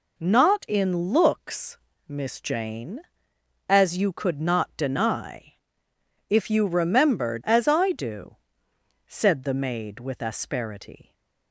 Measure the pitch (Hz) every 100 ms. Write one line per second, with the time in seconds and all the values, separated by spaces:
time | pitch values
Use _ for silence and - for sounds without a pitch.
0 | _ _ 165 226 330 415 - 208 190 175
1 | 175 262 359 - - - - - _ _
2 | - 143 135 - - 120 110 110 127 240
3 | - _ _ _ _ _ - 196 185 175
4 | 196 - 190 143 160 175 - - 139 131
5 | 220 127 87 53 - _ _ _ _ _
6 | _ _ _ 220 - 214 202 175 170 220
7 | 302 180 120 117 - 233 233 311 392 294
8 | 127 107 - _ _ _ _ _ _ _
9 | _ - 214 143 135 135 135 120 107 107
10 | 127 127 113 - - 131 113 101 - -
11 | - _ _ _ _